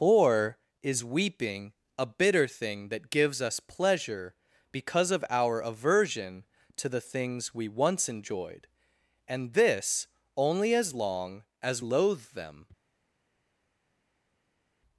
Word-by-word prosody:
Or 120 - +6 0.2
is 135 -4 0
weeping 120 - -2 0.2
a 130 -1 -2
bitter 180 - +4
thing 100 -4 -7
that 110 0 -8
gives 150 -3 +3
us 115 -4 -1
pleasure 125 - -1 0.4
because 175 +7 0
of 185 -5 +1
our 120 -2 +2
aversion 115 - +1 0.3
to 140 - -3
the 125 -2 -3
things 125 -2 -5
we 115 -1 -5
once 145 - +2
enjoyed 110 -4 -9 0.6
and 130 -2 -6
this - - +4 0.3
only 175 +11 +2
as 235 - +2
long 95 -2 -5 0.2
as 125 0 -2
loathe 130 - +1
them? 75 -2 -13
125 Hz, 110 wpm, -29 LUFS, 110-155 Hz, 0.6 s, Or